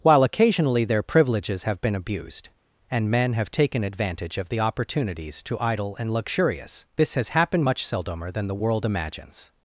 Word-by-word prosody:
While 150 Hz, -4 st, +9 dB
occasionally 155 Hz, -, +4 dB
their 110 Hz, -2 st, +1 dB
privileges 110 Hz, -, +2 dB
have 105 Hz, -4 st, -2 dB
been 110 Hz, 0 st, 0 dB
abused, 100 Hz, +1 st, -7 dB, 0.4 s
and 115 Hz, -4 st, 0 dB
men 125 Hz, +2 st, +3 dB
have 110 Hz, -2 st, -2 dB
taken 140 Hz, -6 st, +2 dB
advantage 95 Hz, -4 st, -4 dB
of 95 Hz, -2 st, -5 dB
the 115 Hz, -, -1 dB
opportunities 110 Hz, -, -2 dB
to -, -, -4 dB
idle 105 Hz, -4 st, -2 dB
and 115 Hz, -1 st, -3 dB
luxurious, 115 Hz, -2 st, -1 dB
this 155 Hz, -1 st, +3 dB
has 125 Hz, -5 st, 0 dB
happened 165 Hz, +1 st, +3 dB
much 130 Hz, -2 st, +1 dB
seldomer 85 Hz, -1 st, -4 dB
than 100 Hz, +1 st, -4 dB
the 100 Hz, +1 st, -5 dB
world 110 Hz, 0 st, 0 dB
imagines. 95 Hz, -8 st, -4 dB
110 Hz, 175 wpm, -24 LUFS, 100-125 Hz, 0.4 s, While